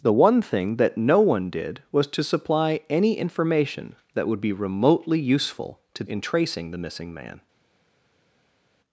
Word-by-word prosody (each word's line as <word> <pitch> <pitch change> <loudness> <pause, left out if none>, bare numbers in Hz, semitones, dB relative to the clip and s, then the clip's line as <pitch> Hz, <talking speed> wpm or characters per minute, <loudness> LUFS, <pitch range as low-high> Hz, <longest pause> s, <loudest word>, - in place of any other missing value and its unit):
The - - +4
one 225 - +6
thing 105 - -3
that - - +2
no 115 - +4
one 95 - +3
did - - -8
was 145 0 +2
to 155 +2 -3
supply 155 0 0
any 205 +9 +2
information 165 -4 -2 0.2
that - - -2
would 110 -3 -2
be 110 - -1
remotely 105 - +1
useful 140 -1 -2
to - - -8
in 105 - -6
tracing 165 - -2
the 90 - -10
missing 85 0 -10
man. 70 -6 -15
145 Hz, 155 wpm, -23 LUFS, 100-165 Hz, 0.2 s, one